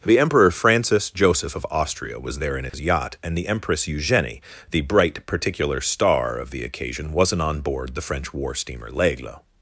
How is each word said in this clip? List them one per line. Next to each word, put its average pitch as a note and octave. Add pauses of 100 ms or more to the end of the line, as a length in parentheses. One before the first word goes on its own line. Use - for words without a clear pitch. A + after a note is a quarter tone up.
The A2+
Emperor C#3
Francis A2+
Joseph F2+
of -
Austria B1+
was B1+
there C#2+
in C2
his B1+
yacht, D#2
and E2
the E2+
Empress G#2
Eugénie, D2 (320)
the E2
"bright E2
particular D2
star" B1+
of B1
the B1+
occasion, B1
wasn't F2+
on D#2
board C2
the C2
French C#2
war C2+
steamer A#1
"L'Aigle." B1+ (220)